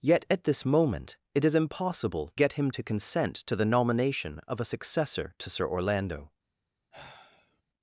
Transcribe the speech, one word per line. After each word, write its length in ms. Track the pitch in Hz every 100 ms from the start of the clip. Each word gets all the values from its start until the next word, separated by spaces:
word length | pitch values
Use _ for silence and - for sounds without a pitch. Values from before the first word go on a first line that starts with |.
Yet 240 | 131 165 -
at 140 | -
this 200 | - 139
moment 540 | 131 151 160 76 64 - _
it 100 | -
is 80 | 151
impossible 760 | 160 156 - 185 175 107 82 76
get 200 | - 143
him 180 | - 143
to 140 | 127
consent 520 | 113 104 - 170 120 - -
to 80 | 101
the 80 |
nomination 760 | 107 120 120 117 135 139 80 76 -
of 140 | 120
a 40 |
successor 720 | 120 - - - 151 - 76 _
to 100 | -
Sir 180 | - 80
Orlando." 680 | 90 95 101 98 76 71 _ _ _ _ _ _ - - - - _ _ _ _ _